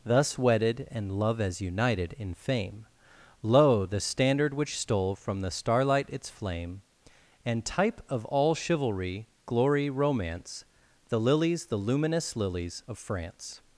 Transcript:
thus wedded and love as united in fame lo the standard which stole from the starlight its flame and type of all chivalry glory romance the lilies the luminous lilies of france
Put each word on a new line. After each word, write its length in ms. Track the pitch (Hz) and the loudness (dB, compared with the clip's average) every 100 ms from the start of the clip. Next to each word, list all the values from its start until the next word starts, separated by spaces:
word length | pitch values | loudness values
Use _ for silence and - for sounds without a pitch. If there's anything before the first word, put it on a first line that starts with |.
thus 340 | 107 123 147 - | 4 2 2 2
wedded 500 | 123 110 113 117 - | 4 4 2 -2 -8
and 200 | 120 98 | -6 -4
love 280 | 98 107 113 | 0 0 2
as 220 | 98 87 | -2 -2
united 540 | 95 92 123 98 87 - | -4 0 0 0 -4 -6
in 160 | 98 | -10
fame 540 | 85 - 127 95 104 107 _ - - - _ | -6 -2 -2 -4 -10 -20 _ -20 -20 -20 _
lo 420 | 107 127 151 110 | 4 6 8 6
the 140 | 95 101 | 2 -2
standard 540 | - - 131 139 147 | -4 0 2 2 0
which 240 | 139 147 - | 0 -4 -4
stole 360 | - 104 95 | -2 0 0
from 260 | 98 - 98 | -2 -4 -4
the 100 | 95 | -4
starlight 580 | - - 117 135 139 - | -4 0 2 2 0 0
its 200 | 135 - | -10 -12
flame 520 | - 98 85 85 98 _ _ - _ _ _ | -8 -6 -6 -8 -12 _ _ -20 _ _ _
and 200 | 123 117 | -4 -4
type 360 | - - 208 - - | -2 0 0 -2 -8
of 160 | 127 | -6
all 300 | 107 139 151 | -2 0 2
chivalry 720 | 160 - 165 131 98 92 95 110 _ | 0 0 0 0 -2 -4 -6 -12 _
glory 440 | - 120 135 143 143 | -2 2 4 2 0
romance 760 | 131 143 131 85 85 - - - _ _ _ _ | 0 0 2 -2 -6 -10 -16 -18 _ _ _ _
the 100 | 113 | 2
lilies 460 | 117 151 165 170 | 4 4 2 -2
the 120 | - 107 | -4 -4
luminous 580 | 101 139 156 165 - | 0 0 2 0 -2
lilies 480 | 113 98 90 87 - - | -2 -2 -2 -6 -8 -12
of 120 | 110 | -14
france 600 | - 98 85 - - - _ | -6 -6 -6 -12 -16 -16 _